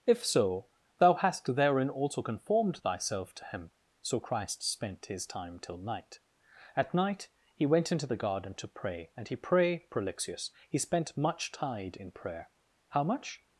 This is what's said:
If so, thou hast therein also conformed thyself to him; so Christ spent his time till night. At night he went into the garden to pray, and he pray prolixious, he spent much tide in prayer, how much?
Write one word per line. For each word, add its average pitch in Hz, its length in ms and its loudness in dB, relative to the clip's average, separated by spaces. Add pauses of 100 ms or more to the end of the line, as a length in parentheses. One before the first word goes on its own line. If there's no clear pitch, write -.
If 233 180 4
so, 98 420 2 (300)
thou 180 160 10
hast - 320 0 (100)
therein 139 340 4
also 139 320 -2
conformed 196 560 0
thyself 92 600 -4
to - 100 -16
him; 90 260 -10 (300)
so - 180 -2
Christ - 440 -4
spent - 440 -6
his 95 200 -6
time 87 320 -10
till 87 180 -10
night. 95 420 -8 (580)
At - 180 0
night 190 340 0 (260)
he 143 120 2
went 165 240 4
into 151 160 0
the 123 80 0
garden 95 400 -2
to - 140 -10
pray, 85 480 -8
and 113 100 -10
he 131 80 -4
pray 175 560 2
prolixious, 95 600 -4 (180)
he 147 100 0
spent - 380 0
much 160 340 -2
tide 107 460 -6
in 95 180 -14
prayer, 98 380 -10 (380)
how 143 160 0
much? 240 380 -4 (180)